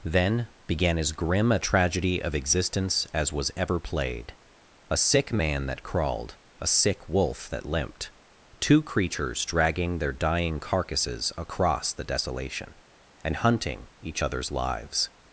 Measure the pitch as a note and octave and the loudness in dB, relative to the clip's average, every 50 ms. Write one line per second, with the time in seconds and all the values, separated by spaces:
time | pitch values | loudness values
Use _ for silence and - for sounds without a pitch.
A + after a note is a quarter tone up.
0 | - E2 D#2 F2+ F2+ G2 A2 A#2+ A#2 - - - - - F2 D2+ F2+ F2 E2 E2 | -4 2 2 4 4 4 2 0 -2 -4 -10 -18 -4 -4 0 2 4 2 4 2
1 | D#2+ D2 - - E2+ D#2+ F2+ G2+ G#2+ A#2+ A2+ F2+ - - - F#2+ F2+ F2 E2+ F#2 | 0 0 -2 0 0 2 4 4 4 4 2 2 2 2 4 4 4 4 2 0
2 | E2 F#2 F2+ - - D#2+ D2 D2+ C2+ - F2+ F2+ F2+ - - G2 F#2 F#2 - - | 0 0 0 0 -2 -2 -2 -2 0 2 2 2 2 0 -2 -2 -2 0 0 -2
3 | - - - D#2+ D2+ - D2+ C#2+ C2+ - - F2 F#2 - F2+ E2+ - - - D#2 | -2 -2 -2 -2 -2 0 -2 -2 -2 -2 -2 -4 -2 0 0 -2 -2 -2 -2 -2
4 | C2+ B1+ A#1+ A#1 - - - - - - - - - - - - - - - D#2+ | -2 -2 -4 -6 -10 -12 -16 -20 -20 -20 -20 -20 -20 -20 -20 -20 -4 -2 0 0
5 | - - - C3 - - A#2 A2 D#2+ D2+ D2 C#2 C#2 C2 B1+ - - - - F2+ | 2 4 4 4 4 2 0 2 2 2 0 0 -2 -4 -6 -6 -8 -4 -2 0
6 | D2+ C#2 B1 A1 A1+ - - - _ - _ - - - - - - G#2 F2+ - | 0 0 -2 -4 -6 -10 -12 -18 _ -20 _ -6 -2 0 2 4 4 2 0 -2
7 | - - E2 G2 F2+ C2+ A#1+ - - - - - - - D#2 D#2+ C2+ - - - | -6 0 2 2 2 2 0 -6 -8 -8 -8 -6 -4 -2 -2 -2 -2 -4 -8 -12
8 | - - - - - - - - - - - - - - D3 D#3 D3+ - - A2+ | -12 -12 -12 -20 -20 -20 -20 -20 -20 -20 -8 -6 4 6 6 6 6 2 0 0
9 | F#2 D#2+ - - D2 B1+ A1+ - - - - E2 D#2+ D#2+ D2+ - F2 F2 F2 D#2+ | 0 0 -2 -4 -4 -4 -4 -4 -4 0 2 4 4 4 2 0 0 0 0 0
10 | D#2 C#2+ C2 - E2 D#2 E2 E2+ E2+ E2 D#2+ D2 - - - F#2 E2+ - D2+ - | -2 -2 -2 0 0 2 2 2 0 0 -2 -4 -2 0 0 0 0 0 -2 -2
11 | - C2 A#1+ A1+ - - - - E2+ - - - F#2 E2+ D2 - - - - - | -2 -2 -4 -4 -4 -6 -4 -6 -10 -8 -2 2 2 2 2 0 -2 -6 -6 -6
12 | - D2 C2+ B1+ - - B1+ B1+ C2+ C2+ - - - - - - - - - - | -4 -2 -2 -2 -2 -4 -4 -6 -6 -6 -6 -8 -10 -10 -16 -20 -20 -20 -20 -20
13 | - - - - - E2 D#2+ - - A#2 A#2 A#2 - - B1 - - - - - | -20 -20 -20 -8 -4 -4 -2 2 2 2 2 2 0 -4 -6 -6 -12 -18 -20 -12
14 | - D#2+ D#2 - - B1 C2 B1+ B1+ - C#2+ C2 B1+ B1+ B1 A1 A1+ - - - | -12 -8 -4 -2 -2 -2 -2 -4 -4 -4 -4 -2 -2 -2 -4 -4 -8 -6 -4 -4
15 | - - - - - - | -4 -4 -8 -20 -20 -20